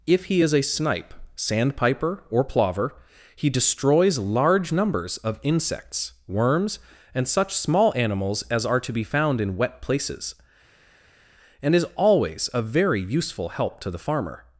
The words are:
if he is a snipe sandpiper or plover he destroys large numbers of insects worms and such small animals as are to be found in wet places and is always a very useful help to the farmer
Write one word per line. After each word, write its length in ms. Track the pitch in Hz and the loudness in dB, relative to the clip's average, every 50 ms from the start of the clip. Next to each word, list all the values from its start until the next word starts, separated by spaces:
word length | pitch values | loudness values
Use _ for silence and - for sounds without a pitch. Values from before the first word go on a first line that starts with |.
| _ | _
if 180 | - 135 - - | 2 2 2 2
he 160 | - 196 180 | 0 2 2
is 140 | 165 151 151 | 4 4 4
a 80 | 143 | 2
snipe 520 | 135 - - - 156 151 110 85 - - - - - - - | 2 0 -4 -2 -2 -2 -2 -4 -6 -12 -16 -16 -16 -16 -12
sandpiper 880 | - - - 107 110 120 139 135 - 123 120 135 - - 165 190 196 - _ | -10 -4 -2 0 2 2 2 2 2 0 0 2 0 -2 -4 -4 -6 -8 _
or 140 | 113 120 139 | 0 0 0
plover 520 | - - 123 107 92 87 98 107 143 - - - _ _ - - - _ | 2 2 2 2 2 0 -2 -4 -4 -6 -12 -20 _ _ -20 -20 -20 _
he 140 | - - 147 | -2 -2 0
destroys 680 | 123 127 113 - - - - 139 147 165 185 202 170 | 0 2 0 0 0 2 2 4 4 6 4 4 2
large 540 | 123 95 98 107 120 139 160 185 196 180 160 | 0 -2 -2 0 2 4 4 2 2 0 0
numbers 460 | 165 175 208 214 135 92 85 90 - | -2 0 0 0 -2 -4 -4 -6 -10
of 220 | - - 110 107 - | -6 -4 -6 -6 -2
insects 720 | - 143 160 165 - - - - - - - - - - - _ _ | -2 0 0 0 0 -4 -8 -8 -10 -12 -10 -10 -10 -10 -14 _ _
worms 520 | - 90 104 117 123 143 170 196 214 - - - - - - _ _ - | -4 0 2 2 2 2 2 0 -2 -6 -10 -16 -20 -20 -20 _ _ -4
and 140 | 127 127 | -4 -4
such 280 | - - 190 196 196 - | 0 0 0 0 0 -4
small 360 | - - - 156 185 220 220 - | -6 -2 2 4 4 4 4 2
animals 480 | 123 120 107 101 98 95 98 104 - - | 2 0 0 0 0 -2 -2 -2 -4 -4
as 220 | - 120 117 110 | -2 -2 -2 0
are 140 | 110 120 127 | 0 0 0
to 120 | - - | -2 -2
be 120 | 113 113 107 | -4 -4 -4
found 360 | - - 143 156 151 135 113 | -2 -2 0 0 2 0 0
in 160 | 104 98 92 | 0 -2 0
wet 260 | 90 123 123 - - | -2 -2 -2 -2 -10
places 540 | - - 131 147 - - 69 - - - - _ _ _ _ _ _ _ _ _ _ _ _ _ _ _ _ _ _ _ _ _ - _ _ _ | -4 -2 -2 -2 -2 -6 -8 -10 -12 -14 -14 _ _ _ _ _ _ _ _ _ _ _ _ _ _ _ _ _ _ _ _ _ -20 _ _ _
and 140 | - 143 170 | 0 2 2
is 80 | 175 170 - - | 2 2 0 -2
always 540 | - 185 214 208 160 107 80 80 95 - - | 2 4 6 6 4 2 0 -4 -6 -8 -4
a 100 | - 120 | -2 -4
very 380 | 113 110 117 160 196 190 135 101 | -4 0 0 0 2 2 0 0
useful 500 | 92 95 120 170 170 - - - 90 82 | -2 -2 -2 -2 -2 -4 -6 -6 -8 -6
help 300 | - - 123 95 - - | -4 -4 -4 -4 -4 -6
to 100 | - 98 | -8 -8
the 80 | 87 85 | -8 -6
farmer 480 | - - 151 147 104 73 62 - _ _ _ | -4 -4 -4 -4 -4 -6 -10 -14 _ _ _